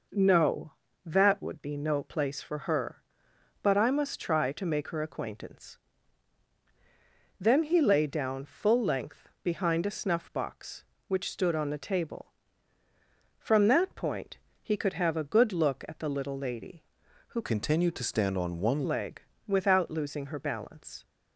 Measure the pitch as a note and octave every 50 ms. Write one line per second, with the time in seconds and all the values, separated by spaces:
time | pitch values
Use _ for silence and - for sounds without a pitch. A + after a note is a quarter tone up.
0 | _ _ - G3+ F#3+ F#3+ F#3 E3+ D#3+ C3+ - - D3+ D#3 _ _ _ _ _ _
1 | _ E3+ D#3 F#3+ G3 G3+ - - D3+ E3 E3 D3 - C#3+ D3 C#3+ D3 D#3 D3+ C#3+
2 | C#3+ _ - D#3+ D3 C#3 C#3+ - - - D3 D3 - - D#3+ C#3 A#2+ - - _
3 | _ _ _ _ _ _ _ _ _ _ _ _ - G3+ G3 G3+ A3 B3 C#4 D4
4 | C#4+ C#4+ - - - - E3 D#3 C#3+ C3 D3 - G3 E3+ D#3 D3+ D3 - - D#3
5 | D3+ D#3 - - C3 A2+ G#2 - - - - - - - - _ _ _ _ _
6 | _ _ _ _ _ _ _ _ _ _ _ _ _ _ _ _ _ _ _ _
7 | _ _ _ _ _ _ _ _ F3+ G#3+ B3+ D4+ D#4 D4+ E4 F4 D4 G#3+ D3+ D3
8 | D#3 D3 - D#3 C3+ C3 C3+ C3+ C#3 - - - - G#3 A#3 B3 A#3 E3+ C3+ C3
9 | A2+ D#3 - - _ - _ _ _ F3 E3 - G3 E3+ E3 E3 F3 G3+ - -
10 | - G3 F3 E3+ - - _ C3+ A#2+ C2+ - _ - - - - _ _ _ _
11 | _ _ F#3+ F#3 - - - - F#3+ F3 D#3 D#3 D3+ C#3+ D3 D3+ - - G3+ F#3
12 | E3 D3+ - - - _ _ _ _ _ _ _ _ _ _ _ _ _ _ _
13 | _ _ _ _ _ _ _ _ _ - A3 G#3+ G3+ G#3 B3+ E4 F#4+ F#4 _ -
14 | - D3+ A#2 G2+ - - - - _ _ _ _ _ - G#3 - - F#3+ E3 D#3+
15 | F3+ E3+ D3+ D#3+ D3+ C#3+ - A3 B3 G#3+ G3+ E3 D#3+ C#3+ C3 _ - - - _
16 | D#3+ D3+ C#3 C#3 C3+ C#3 C#3 C#3 C#3 B2+ B2 A2+ - - - D#3+ _ _ _ _
17 | _ _ _ - _ _ - A#3 A3 - A2+ G#2 - - D3+ E3 F3+ E3+ E3+ -
18 | A#2 - - A2+ G2+ G2 F#2+ F#2 F2+ F2 F2 E2+ F#2 A2+ C#3 D3+ C#3 E3 C#3+ A#2
19 | G#2 F2+ - - _ _ _ _ _ - G3 F#3+ F3+ G3+ F#3+ F#3+ F3+ - D3+ D#3+
20 | D3 C#3+ - D3 C#3 C#3 D3+ C#3 - D3 B2 A2 - - - D3+ - - - -
21 | _ _ _ _ _ _ _